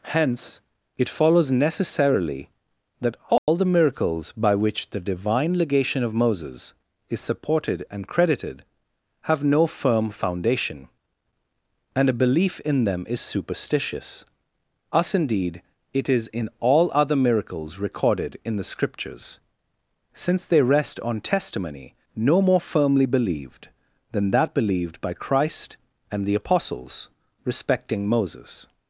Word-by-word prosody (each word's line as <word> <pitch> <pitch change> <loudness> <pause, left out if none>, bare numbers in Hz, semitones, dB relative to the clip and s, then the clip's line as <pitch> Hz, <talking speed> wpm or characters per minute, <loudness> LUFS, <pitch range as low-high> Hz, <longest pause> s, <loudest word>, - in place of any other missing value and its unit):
Hence 145 -6 -1 0.4
it 125 - +1
follows 160 -2 +4
necessarily 140 - +2 0.5
that - - -2
all 155 - +3
the 190 +2 +1
miracles 145 - +1
by 105 -3 +3
which 105 +1 -1
the 100 - -5
divine 105 - -1
legation 140 -5 +1
of 115 -2 -2
Moses 100 - -1 0.4
is - - -1
supported 155 0 -2
and 100 -2 -8
credited, 170 -5 0 0.6
have 160 -2 0
no 145 +3 +5
firm 115 -9 0
foundation, 90 - -2 1.1
and 135 0 +4
a 120 -2 0
belief 155 +10 +2
in 140 -5 +1
them 90 -3 -2
is 120 0 -2
superstitious, - - -3 0.7
us 170 +2 +3
indeed 95 - -1 0.3
it 135 +1 -1
is 120 -4 +2
in 115 -1 -4
all 150 +8 +4
other 150 +1 +3
miracles 105 - 0
recorded 100 -1 -1
in 115 -2 -3
the 100 - -3
Scriptures, - - -5 0.7
since 180 0 0
they 160 -4 +5
rest 140 +3 +2
on 115 -1 -3
testimony 90 - -3 0.2
no 150 - +4
more 185 -1 +5
firmly 140 -5 +3
believed 90 - -2 0.4
than 100 -1 0
that 160 - +2
believed 90 - -1
by 90 - -4
Christ 140 - -1 0.3
and 100 -1 -3
the 100 - +1
apostles 65 -10 -2 0.4
respecting 100 -2 -1
Moses. 110 -6 -2
120 Hz, 125 wpm, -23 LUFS, 100-150 Hz, 1.1 s, no